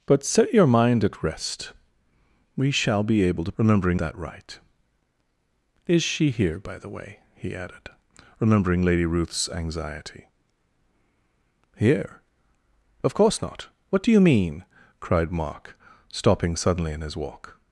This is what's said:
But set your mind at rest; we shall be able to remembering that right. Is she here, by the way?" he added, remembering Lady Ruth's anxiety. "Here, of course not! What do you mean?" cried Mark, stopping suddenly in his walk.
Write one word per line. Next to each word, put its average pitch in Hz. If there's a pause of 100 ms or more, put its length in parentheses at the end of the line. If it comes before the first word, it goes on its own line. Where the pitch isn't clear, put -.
But 139
set -
your 202
mind 117
at -
rest; - (840)
we 139
shall 107
be 107
able 85
to 98
remembering 92
that 80
right. - (1300)
Is 170
she 151
here, 90
by 95
the 101
way?" 98 (160)
he 95
added, 92 (520)
remembering 95
Lady 87
Ruth's 82
anxiety. 80 (1500)
"Here, 139 (840)
of 135
course -
not! - (220)
What 196
do -
you 220
mean?" 101 (340)
cried 82
Mark, 78 (340)
stopping 90
suddenly 82
in 76
his 76
walk. - (120)